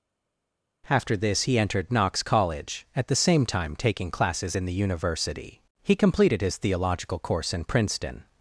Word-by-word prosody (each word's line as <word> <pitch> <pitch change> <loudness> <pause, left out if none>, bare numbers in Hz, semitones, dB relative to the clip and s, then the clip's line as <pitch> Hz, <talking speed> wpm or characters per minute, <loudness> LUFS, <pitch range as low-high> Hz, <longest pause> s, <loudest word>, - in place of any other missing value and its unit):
After - - +1
this 105 -4 +1
he 130 -3 +2
entered 100 +1 -1
Knox 95 -6 +2
College, - - -1
at 130 - -2
the 140 - +1
same 155 -1 +5
time 80 -8 -3
taking - - -2
classes - - -1
in 95 -2 -2
the 90 - -4
University. 90 -4 -3 0.2
He 200 - +3
completed 200 - +4
his 95 -2 -1
theological 90 -3 -2
course - - -3
in 85 - -5
Princeton. 105 +4 -2
100 Hz, 155 wpm, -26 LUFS, 90-125 Hz, 0.2 s, same